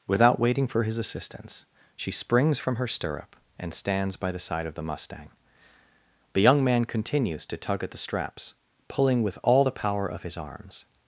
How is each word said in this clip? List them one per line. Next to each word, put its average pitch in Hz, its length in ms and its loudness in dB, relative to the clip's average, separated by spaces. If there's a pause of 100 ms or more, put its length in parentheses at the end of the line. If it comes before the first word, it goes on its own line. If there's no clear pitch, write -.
Without 117 320 6
waiting 123 280 2
for 113 160 0
his 110 140 -2
assistance, - 680 -6 (300)
she - 160 -6
springs 131 480 2
from 127 180 -2
her 123 100 -2
stirrup, - 480 -4 (240)
and 87 140 -6
stands 98 420 -2
by 92 160 -4
the 90 80 -6
side 82 260 -4
of 76 100 -8
the 82 60 -8
mustang. 78 480 -8 (1040)
The 98 80 4
young 135 220 6
man 123 220 4
continues 110 640 -2
to 85 100 -8
tug 101 260 -4
at 92 80 -8
the 101 60 -10
straps, - 580 -6 (320)
pulling 131 340 2
with 107 220 -2
all 135 220 6
the 131 80 2
power 104 360 -2
of - 160 -6
his 85 140 -6
arms. 80 480 -12 (220)